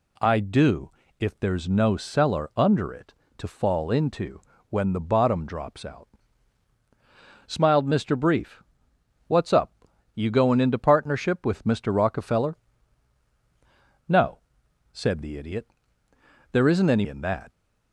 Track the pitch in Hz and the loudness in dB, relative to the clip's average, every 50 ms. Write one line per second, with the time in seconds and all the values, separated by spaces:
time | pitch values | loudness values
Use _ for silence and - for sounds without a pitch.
0 | _ _ _ _ - 113 113 110 101 98 101 131 156 143 95 69 67 - _ _ | _ _ _ _ 0 0 2 0 -2 0 2 2 4 4 2 -2 -6 -14 _ _
1 | _ _ _ _ - 104 _ _ - 98 92 90 80 87 95 104 110 110 98 85 | _ _ _ _ -6 -6 _ _ -2 -2 -2 -2 -2 0 2 2 2 2 0 -2
2 | - - - 139 147 143 98 78 76 - _ - 135 202 214 143 92 65 64 - | -6 -4 0 0 0 0 0 -4 -6 -6 _ 0 2 2 2 0 0 -6 -8 -14
3 | - - _ _ _ _ _ - - 98 - _ - 101 92 82 78 82 110 143 | -18 -20 _ _ _ _ _ -14 -14 -14 -8 _ -2 0 0 0 -2 -2 -2 0
4 | 156 135 - - 98 71 - - _ _ _ _ _ _ - 104 98 98 92 92 | 0 -2 -4 -6 -10 -10 -10 -20 _ _ _ _ _ _ -4 -2 -2 -2 -2 -4
5 | 80 82 110 110 120 123 107 85 80 71 87 80 69 67 _ - - 69 - - | -2 0 0 2 2 2 0 -2 -4 -8 -10 -10 -12 -12 _ -16 -16 -16 -16 -16
6 | - _ _ _ _ _ _ _ _ _ _ _ _ _ _ _ _ _ _ _ | -20 _ _ _ _ _ _ _ _ _ _ _ _ _ _ _ _ _ _ _
7 | _ _ _ - - - - - _ - - - 160 156 151 147 139 139 151 147 | _ _ _ -20 -20 -20 -20 -20 _ -14 -2 0 2 4 4 2 2 2 -2 -2
8 | - - 147 127 143 165 165 117 - - - - _ _ _ _ _ _ _ _ | 0 -2 -4 0 0 0 0 0 -4 -8 -20 -20 _ _ _ _ _ _ _ _
9 | _ _ _ _ _ _ 156 170 170 - 190 139 - _ _ _ _ _ _ _ | _ _ _ _ _ _ 0 0 2 2 2 2 2 _ _ _ _ _ _ _
10 | _ _ _ 113 107 113 107 131 131 127 123 123 131 127 123 127 - 147 147 151 | _ _ _ -4 -4 0 2 2 4 4 4 4 2 2 0 0 4 4 4 4
11 | 147 147 143 131 - 175 180 - - 120 101 - - 110 113 - - 113 98 101 | 2 -4 -6 -4 -2 -4 -4 -2 -4 -6 -6 -2 -2 -2 -2 -2 -2 -2 0 2
12 | 104 110 - - - - 117 113 127 151 165 _ _ _ _ _ _ _ _ _ | 0 0 -2 -6 -6 -4 -2 -2 -2 -4 -8 _ _ _ _ _ _ _ _ _
13 | _ _ _ _ _ _ _ _ _ _ _ _ _ _ _ _ _ _ _ _ | _ _ _ _ _ _ _ _ _ _ _ _ _ _ _ _ _ _ _ _
14 | _ - 175 185 127 - - _ _ _ _ _ _ _ _ _ _ _ _ - | _ 2 2 2 2 2 -4 _ _ _ _ _ _ _ _ _ _ _ _ -4
15 | - 110 92 78 76 76 73 71 71 80 92 113 - _ _ _ _ _ _ _ | -2 -2 -2 -2 -8 -10 -12 -12 -12 -10 -10 -10 -10 _ _ _ _ _ _ _
16 | _ _ _ _ _ _ _ _ _ _ - 123 127 147 170 180 196 160 123 107 | _ _ _ _ _ _ _ _ _ _ 0 2 4 4 4 4 4 2 4 2
17 | 101 76 69 69 71 90 95 - - - _ _ _ _ _ _ _ _ | 0 -2 -6 -8 -6 -6 -6 -6 -10 -20 _ _ _ _ _ _ _ _